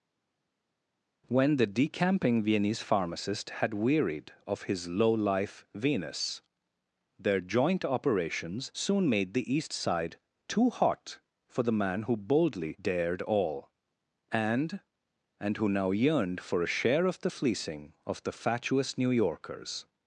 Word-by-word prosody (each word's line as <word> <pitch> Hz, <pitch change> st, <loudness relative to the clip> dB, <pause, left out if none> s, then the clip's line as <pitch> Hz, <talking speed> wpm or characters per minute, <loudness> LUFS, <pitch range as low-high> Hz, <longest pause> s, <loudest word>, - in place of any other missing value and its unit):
When 135 Hz, +4 st, +4 dB
the 115 Hz, -3 st, +4 dB
decamping 135 Hz, -, +2 dB
Viennese 105 Hz, +1 st, +2 dB
pharmacist 95 Hz, +3 st, -1 dB
had -, -, -2 dB
wearied 110 Hz, -, +1 dB
of -, -, -4 dB
his 90 Hz, -3 st, -3 dB
low 115 Hz, +6 st, +4 dB
life 100 Hz, -3 st, 0 dB
Venus, 140 Hz, +9 st, -2 dB, 0.8 s
their 100 Hz, -2 st, +2 dB
joint 125 Hz, -, +2 dB
operations 120 Hz, -2 st, -1 dB
soon 200 Hz, -3 st, +1 dB
made 95 Hz, -2 st, +1 dB
the 125 Hz, +1 st, 0 dB
East 150 Hz, -1 st, -1 dB
Side 85 Hz, -1 st, -1 dB, 0.3 s
too 240 Hz, +5 st, +4 dB
hot -, -, -1 dB, 0.3 s
for -, -, -1 dB
the 115 Hz, -2 st, +1 dB
man 100 Hz, +1 st, -1 dB
who 120 Hz, +2 st, 0 dB
boldly 105 Hz, -, +1 dB
dared 85 Hz, 0 st, -1 dB
all, 105 Hz, -9 st, -1 dB, 0.6 s
and 120 Hz, -, 0 dB, 0.6 s
and 105 Hz, +1 st, -1 dB
who 110 Hz, -, +1 dB
now 100 Hz, -2 st, +1 dB
yearned 100 Hz, -, +2 dB
for -, -, -2 dB
a 85 Hz, -, 0 dB
share 170 Hz, +4 st, +3 dB
of 185 Hz, -2 st, 0 dB
the 190 Hz, -, -1 dB
fleecing 75 Hz, -, -3 dB
of -, -, -5 dB
the -, -, -4 dB
fatuous 130 Hz, +3 st, -1 dB
New 125 Hz, -1 st, +1 dB
Yorkers. 120 Hz, -3 st, -2 dB
110 Hz, 135 wpm, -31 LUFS, 95-135 Hz, 0.8 s, When